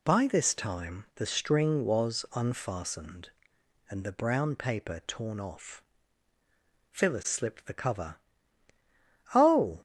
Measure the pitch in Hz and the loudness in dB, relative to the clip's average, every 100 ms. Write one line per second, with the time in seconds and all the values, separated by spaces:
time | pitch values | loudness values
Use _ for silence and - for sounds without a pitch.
0 | - 202 269 190 - - 104 87 85 92 | 4 4 4 2 2 -2 -4 -6 -6 -10
1 | - - 107 - - 151 156 151 107 110 | -14 -6 -4 -4 0 2 4 2 2 2
2 | 117 113 - 123 120 127 - 92 87 - | 2 -2 -6 -2 -2 -2 -6 -6 -6 -8
3 | 78 87 87 _ _ _ _ _ _ 98 | -10 -14 -18 _ _ _ _ _ _ -6
4 | 98 92 117 127 151 - 127 107 - 82 | -6 -4 0 0 0 -2 -4 -4 -6 -10
5 | - - 113 107 98 - - - _ _ | -10 -8 -6 -6 -8 -10 -16 -18 _ _
6 | _ _ _ _ _ _ _ _ _ - | _ _ _ _ _ _ _ _ _ 0
7 | 190 117 - - 113 - - - 131 101 | 0 0 -4 -4 -4 -6 -12 -4 -4 -4
8 | 80 - _ _ _ _ _ _ _ _ | -8 -12 _ _ _ _ _ _ _ _
9 | _ _ - 247 311 311 107 80 | _ _ 2 8 8 8 2 -2